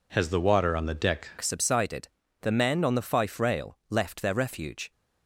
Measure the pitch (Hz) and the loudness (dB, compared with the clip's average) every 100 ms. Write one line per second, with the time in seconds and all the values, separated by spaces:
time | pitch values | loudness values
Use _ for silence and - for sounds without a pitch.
0 | _ - 82 90 92 101 90 82 80 80 | _ -2 0 2 4 4 4 0 -2 0
1 | 95 82 - - - 90 - 123 104 69 | 0 0 -6 -8 -6 -4 0 0 0 -4
2 | - _ _ _ 110 113 123 156 151 123 | -12 _ _ _ 0 2 2 2 2 0
3 | - 127 104 - 117 90 53 - _ 107 | 2 0 0 0 0 0 -6 -14 _ -2
4 | 95 - 101 98 131 - 76 58 - _ | -2 -2 -2 0 -2 -4 -8 -8 -14 _
5 | _ _ | _ _